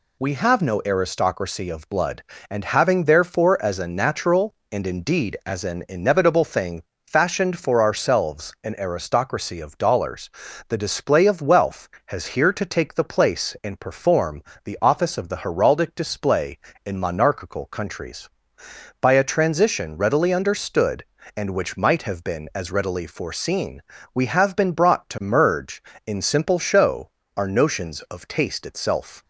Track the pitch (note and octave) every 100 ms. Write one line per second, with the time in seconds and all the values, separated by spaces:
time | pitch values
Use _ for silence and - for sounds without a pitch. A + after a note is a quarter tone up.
0 | _ _ C3+ C#3 A3 B3 D3 G#2 G2+ F#2+
1 | F#2 - F#2 - F#2+ - F2+ D#2+ - G2
2 | D2+ C2 - - - G#2 G2 C3 E3+ F#3
3 | D3+ D#3+ F3+ - E3+ F#3+ G#2+ F#2+ F2 F2
4 | B2 D3+ F3 F3+ G#3+ _ _ G2+ F#2 F2+
5 | F2 E3+ G#2+ - - F#2+ F#2 F2 - F#2+
6 | G2+ D#3+ E3+ D#3+ D3+ - F2+ E2+ _ _
7 | _ D#3 E3+ - F#3 F3 - A#2+ G#2+ G2+
8 | - A#2+ D#2+ D2+ - _ A2 G#2+ F#2+ F2
9 | - A#2+ C3 A2+ - F2 D#2 _ G#2 A#2+
10 | C#2+ - - - - - - A2 G2+ -
11 | - D3+ G3+ F3 C#3+ F3 D2+ - - -
12 | - F#2+ - B2 E3 F#3+ F#3 - D#3+ -
13 | D#3 - C#3 E2 - - G#2 G2 - -
14 | E3+ D#3+ E2+ D2+ - - - G2+ A#2+ D3
15 | F3 - E2+ F2+ G2 E2+ A2 D3 E3 -
16 | D#3+ - C#3+ G2 C#2+ C#2+ - _ G2+ F#2+
17 | F2+ F2 C3 - - D#2 C#2+ - G2+ -
18 | C2+ - - _ _ _ - - - _
19 | B2+ C3+ C3+ - D#3+ D3+ A3+ - E2 D#2
20 | G#2 C#3+ F3+ F3+ F#3+ G#2 - D#3+ F2+ C2
21 | - _ - - G2+ F#2 F2+ - G#2+ E3
22 | - F2 F2+ D#2+ D2+ G2 E2+ F#2+ F#2+ F2+
23 | D#2+ - E2+ - - F#3+ G2 C2 _ -
24 | - B2+ B2 D3+ G3 F3+ F#3+ E3 F3 -
25 | _ - G2+ B2 C#3 D2+ C2+ - - -
26 | - G2+ - D3 D#3+ F3+ - G3 B2 B1
27 | C2 _ _ - G2 G2+ D3+ - E2+ D2+
28 | - F2+ - - A2 - C#2+ - - D#2+
29 | - -